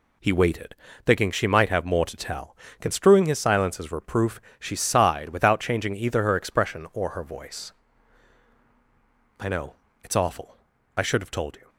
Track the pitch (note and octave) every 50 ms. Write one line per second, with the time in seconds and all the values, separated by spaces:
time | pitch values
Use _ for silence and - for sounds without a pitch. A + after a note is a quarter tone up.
0 | _ _ _ _ - G#2+ F#2 F2 F#2 E2+ D#2+ - - - - _ - - - -
1 | _ - A#2 G2+ A2 F#2 - - - G2+ G2 G#2+ A2 F#2 F#2 F2 E2 F2+ F2+ E2+
2 | E2 - - - - - E2+ C#2+ C2 - _ _ - - - _ - D3+ - -
3 | - F#3+ G3 G3 F#3 D#3 C#3+ - - A#2 G#2 G2 G2 F2+ - - E2+ D2+ D#2 D#2+
4 | _ - - A#2 A2+ A2+ - - _ - - _ - - G#2 - - - - B2+
5 | A2 F2+ D2+ D2 D2+ D#2+ E2 E2+ - G#2 A2 - - - A#2+ A2 G2+ G#2 G2 G2
6 | A#2 A#2+ A#2 A2+ G#2 G#2+ G2 F2+ - - _ - G2+ - - D#2+ D#2+ - _ A2
7 | F#2+ F2 - - D#2+ D2+ - - - - - - - - _ _ _ _ _ _
8 | _ _ _ _ _ _ _ _ _ _ _ _ _ _ _ _ _ _ _ _
9 | _ _ _ _ _ _ _ _ - G2 F#2 E2+ C#2+ C#2+ - _ _ _ _ _
10 | - - - G#2+ F#2 E2 - - - - - _ _ _ _ _ _ _ _ -
11 | F#2+ - - A2+ G2 - - - D#2+ D2 - - - _ _